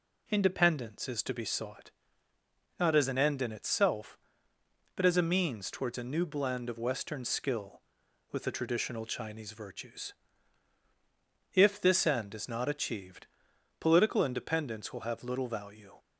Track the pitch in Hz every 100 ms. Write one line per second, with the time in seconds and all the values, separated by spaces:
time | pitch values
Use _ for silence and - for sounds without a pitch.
0 | _ _ _ 208 190 190 175 151 113 101
1 | - 117 - 117 110 - 104 104 - _
2 | _ _ _ _ _ _ _ _ 175 151
3 | 131 131 147 139 120 107 - - 196 107
4 | - - _ _ _ _ _ _ _ -
5 | 180 170 165 185 170 110 - - 127 127
6 | 123 151 170 147 135 127 120 113 120 131
7 | - 143 123 - - 117 95 - _ _
8 | _ _ _ 135 - - 117 120 - 117
9 | 110 - 110 107 107 104 101 - 120 -
10 | - - _ _ _ _ _ _ _ _
11 | _ _ _ _ _ - 196 - 180 180
12 | 170 131 101 104 - 117 127 147 - 107
13 | 92 - - _ _ _ _ _ 160 165
14 | 220 180 143 123 - 165 143 110 - 123
15 | 113 113 123 127 123 110 101 107 101 -
16 | _